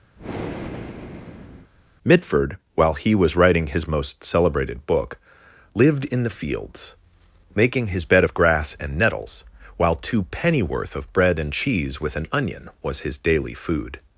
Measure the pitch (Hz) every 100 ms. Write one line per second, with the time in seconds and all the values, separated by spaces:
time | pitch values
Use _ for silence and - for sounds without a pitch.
0 | _ _ - - - - - - - -
1 | - - - - - - - _ _ _
2 | - 170 - 73 71 - _ - 80 78
3 | 110 107 82 87 90 85 80 82 78 76
4 | 73 - - 87 87 71 67 62 - 80
5 | - - _ _ - - _ 101 143 143
6 | - 127 117 - 76 55 50 - - -
7 | _ _ _ _ _ 101 127 127 110 90
8 | 80 92 85 - 85 78 71 - 73 73
9 | 113 53 52 - - - - - 85 85
10 | - 113 92 - - 156 76 65 50 -
11 | - - 90 80 73 - 143 101 69 65
12 | 76 76 80 143 117 82 - _ 76 69
13 | - - 82 78 62 55 - 78 62 -
14 | _